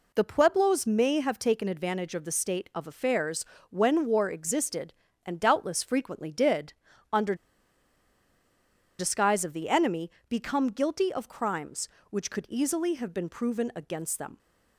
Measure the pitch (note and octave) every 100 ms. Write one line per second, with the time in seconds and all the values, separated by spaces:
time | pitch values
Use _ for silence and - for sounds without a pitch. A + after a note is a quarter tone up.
0 | _ - G#3 - D#4+ F#4+ G4 F4+ A3 G#3+
1 | B3+ D4+ C4+ A#3 B3 A3 G3+ D#3 F3+ F#3
2 | F3 F3 D#3 D3+ - F#3 - F3 D#3 -
3 | B3+ A#3 D#3 D#3+ - - _ F#3 A3+ D#4+
4 | C4+ A3 G3 E3 D#3+ D4 - E3 D3+ _
5 | _ _ - E3+ A3 D4+ - E3 - C4
6 | B3+ E3+ D#3+ D3+ C4+ E3 D3+ _ _ _
7 | _ G#3+ G#3 F#3 _ _ _ _ _ _
8 | _ _ _ _ _ _ _ _ _ -
9 | F3+ - G3+ G#3 F3 D#3+ D#3+ C#4+ D4+ E3
10 | E3+ _ _ A#3 - C#4+ C4 G#3 D4 D#4
11 | F#4+ - - - A3 E3+ D3 - - _
12 | _ G3+ - - - A#3 C#4+ E4+ F4 D4
13 | A3+ F3+ E3+ - A#3+ A3+ A#3 F3 D3+ D#3+
14 | E3 - C#3 - _ _ _